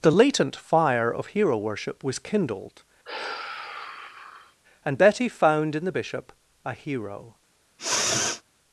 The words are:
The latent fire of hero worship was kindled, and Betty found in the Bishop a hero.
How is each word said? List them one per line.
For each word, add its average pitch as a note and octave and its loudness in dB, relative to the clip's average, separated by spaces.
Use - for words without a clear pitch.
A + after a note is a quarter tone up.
The E3 8
latent F#3 4
fire B2+ 2
of - -8
hero F#3 0
worship G#2+ -6
was B2+ -4
kindled, A#2+ -4
and C#3 -2
Betty G#3 6
found D#3 2
in D#3 -4
the F#3 -4
Bishop B2 -6
a C3 -8
hero. A2+ -10